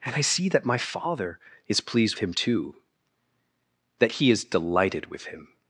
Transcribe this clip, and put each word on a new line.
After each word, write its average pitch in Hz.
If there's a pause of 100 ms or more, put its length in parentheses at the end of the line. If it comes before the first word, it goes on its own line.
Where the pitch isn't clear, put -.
And 120
I 147
see 180
that 151
my 123
father 117 (280)
is -
pleased 113
him, 95
too, 87 (1200)
that 117
he 135
is 107
delighted 87
with -
him. 78 (220)